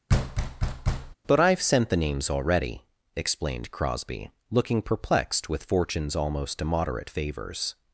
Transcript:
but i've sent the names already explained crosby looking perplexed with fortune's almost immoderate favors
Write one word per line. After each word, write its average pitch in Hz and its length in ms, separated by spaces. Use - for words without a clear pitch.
but 143 120
i've 180 220
sent 123 280
the 92 80
names 73 320
already 71 560
explained 65 540
crosby 62 600
looking 117 320
perplexed - 680
with 78 160
fortune's 82 520
almost 73 440
immoderate 80 480
favors 73 680